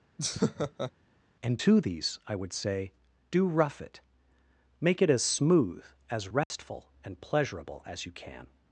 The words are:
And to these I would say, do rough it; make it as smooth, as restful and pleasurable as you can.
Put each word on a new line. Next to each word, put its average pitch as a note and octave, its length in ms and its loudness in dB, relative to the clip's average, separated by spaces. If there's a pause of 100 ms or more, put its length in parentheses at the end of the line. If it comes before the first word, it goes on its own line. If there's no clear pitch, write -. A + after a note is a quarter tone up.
(1400)
And A#2+ 180 -2
to G#3+ 220 6
these E2+ 480 -4
I G#2+ 80 -4
would F#2+ 180 -6
say, G2 400 -4 (380)
do F#3 160 4
rough D#3 340 0
it; - 200 -16 (800)
make F3 220 2
it E3 80 6
as A#2+ 120 4
smooth, C#3 640 2 (240)
as G#2 200 -4
restful - 640 -6 (120)
and G2 180 -12
pleasurable F2 640 -4
as - 200 -12
you F2+ 60 -12
can. B1+ 360 -16 (240)